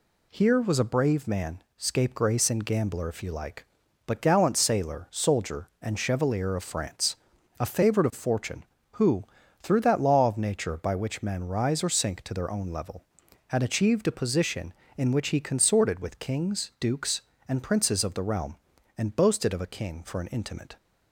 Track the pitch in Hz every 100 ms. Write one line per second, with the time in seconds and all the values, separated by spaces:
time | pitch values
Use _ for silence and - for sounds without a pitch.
0 | _ _ _ - 214 254 220 139 113 127
1 | 143 151 117 101 80 87 _ _ - -
2 | 127 - 113 117 - 113 107 110 107 87
3 | 82 - 92 78 73 - _ _ _ _
4 | - 113 156 190 165 110 - 107 80 73
5 | - - - 135 95 71 - _ 107 107
6 | - 127 147 104 95 92 - 82 73 -
7 | - - _ _ _ _ 123 - 208 214
8 | 139 - - 113 - - - _ _ -
9 | 208 98 - _ _ _ - 214 233 196
10 | 139 139 123 107 107 98 90 78 98 95
11 | 107 - 104 92 90 98 127 156 175 -
12 | 104 90 - 92 87 104 95 80 80 92
13 | _ _ _ _ _ 131 127 - 202 226
14 | 165 - 127 139 170 - 87 _ _ -
15 | 127 139 - 147 - 131 - 214 117 92
16 | 92 - - 135 175 202 - _ 117 139
17 | - - _ _ - 131 131 214 - 98
18 | 101 95 95 104 71 - _ _ _ -
19 | 110 - 196 208 - 90 90 - 104 80
20 | - 95 87 120 101 - - - _ _
21 | _